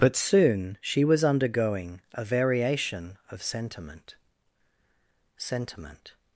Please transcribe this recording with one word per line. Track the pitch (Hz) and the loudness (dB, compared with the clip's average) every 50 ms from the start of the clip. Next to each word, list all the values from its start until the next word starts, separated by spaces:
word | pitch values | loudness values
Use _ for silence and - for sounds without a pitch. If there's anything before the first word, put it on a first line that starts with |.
But | - 131 131 | 4 4 2
soon | - - - - 196 180 135 104 98 92 92 101 - | 0 0 4 6 6 6 6 4 2 -2 -6 -10 -10
she | - - - 139 143 | -8 -2 0 2 4
was | 151 160 151 160 | 4 4 4 4
undergoing | 147 139 135 131 123 113 120 113 107 104 95 87 87 90 92 _ _ - | 2 4 2 2 0 0 0 0 0 -2 -4 -6 -10 -14 -16 _ _ -10
a | 120 113 | -10 -4
variation | 101 123 123 131 131 127 120 120 127 147 139 - - 110 90 85 87 95 _ _ - | -2 0 0 2 2 2 2 2 0 0 -2 -4 -6 -6 -8 -10 -12 -16 _ _ -16
of | 110 98 - | -14 -10 -8
sentiment | - - 113 117 110 - - 85 73 78 80 _ - - _ _ _ _ _ _ _ _ _ _ _ _ _ _ _ _ _ _ _ _ _ _ _ _ | -8 -6 -6 -8 -8 -10 -12 -14 -14 -16 -18 _ -20 -20 _ _ _ _ _ _ _ _ _ _ _ _ _ _ _ _ _ _ _ _ _ _ _ _
sentiment. | _ - - 127 123 123 - - - 80 71 73 _ _ - _ _ _ _ _ | _ -8 -6 -4 -4 -4 -8 -10 -14 -16 -16 -18 _ _ -20 _ _ _ _ _